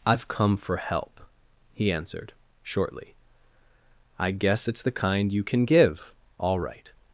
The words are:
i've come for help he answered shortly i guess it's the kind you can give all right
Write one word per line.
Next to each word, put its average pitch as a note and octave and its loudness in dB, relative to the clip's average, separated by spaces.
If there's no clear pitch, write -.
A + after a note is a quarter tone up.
i've A#2 0
come G2+ 2
for F2+ -4
help - -6
he G#2 0
answered - -6
shortly - -4
i F#2 0
guess G2 0
it's A#2 -4
the - -2
kind G2 0
you G2+ 0
can B2 2
give C#3 4
all F#2 0
right - -8